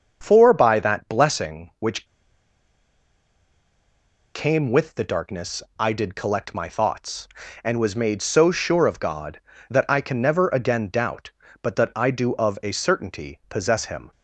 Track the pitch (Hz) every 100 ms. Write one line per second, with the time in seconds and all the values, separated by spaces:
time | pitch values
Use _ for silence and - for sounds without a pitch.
0 | _ _ - 214 240 170 120 110 104 104
1 | _ 113 151 - 80 78 87 _ 110 -
2 | _ _ _ _ _ _ _ _ _ _
3 | _ _ _ _ _ _ _ _ _ _
4 | _ _ _ - 147 156 135 131 156 -
5 | 101 87 82 90 87 - - - 110 110
6 | 101 - 104 101 - 95 85 - 107 -
7 | - - - - - - 113 117 110 104
8 | 113 107 - 156 170 175 - 170 131 92
9 | 90 76 73 - _ - - 123 - 139
10 | - 127 131 160 180 139 123 120 104 113
11 | 117 71 - _ - - 120 - 117 113
12 | 127 123 120 - 110 98 104 101 - 185
13 | 98 - 73 - _ 110 92 110 - 76
14 | - _